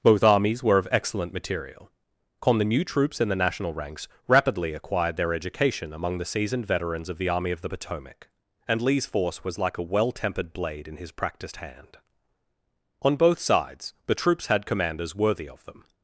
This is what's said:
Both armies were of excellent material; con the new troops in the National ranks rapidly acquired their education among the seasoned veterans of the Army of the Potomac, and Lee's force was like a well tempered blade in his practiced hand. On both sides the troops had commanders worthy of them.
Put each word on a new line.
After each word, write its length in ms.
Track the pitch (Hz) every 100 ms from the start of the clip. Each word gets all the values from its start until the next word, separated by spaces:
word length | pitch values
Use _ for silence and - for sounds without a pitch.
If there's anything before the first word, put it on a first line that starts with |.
Both 200 | 120 107
armies 400 | 110 101 104 117
were 140 | 120 98
of 100 | 92
excellent 400 | 117 - 104 87
material; 600 | 92 - 90 67 - - _ _ _ _ _
con 180 | - 113
the 80 |
new 180 | 104 120
troops 380 | 180 143 147 -
in 80 | 110
the 60 |
National 380 | 92 90 - 92
ranks 340 | 76 73 78 - _ -
rapidly 460 | 131 135 95 82
acquired 420 | 76 - 92 85
their 180 | 80 85
education 600 | 85 87 - 139 - 80
among 240 | 80 87 90
the 80 |
seasoned 400 | 87 110 104 127
veterans 420 | 98 90 85 82 82
of 120 | 85
the 100 | 92
Army 220 | 87 90
of 100 | 85
the 80 | 90
Potomac, 600 | 92 - 80 69 - - _ _ _ -
and 140 | 113
Lee's 260 | 123 139 -
force 380 | 104 87 -
was 140 | 95 90
like 180 | 92 -
a 60 |
well 300 | 85 101 120
tempered 420 | - 104 95 82
blade 340 | - 85 76 78
in 80 | 78
his 160 | 85
practiced 460 | - 87 _ - -
hand. 400 | 71 65 - - _ _ _ _ _ _ _ _ _ _
On 140 | 139 143
both 240 | 165 170
sides 540 | - 92 67 69 - _ -
the 80 |
troops 320 | 107 175 170 -
had 200 | 107 101
commanders 480 | 104 85 78 82
worthy 340 | 95 107 101 71
of 160 | - -
them. 180 | - _ _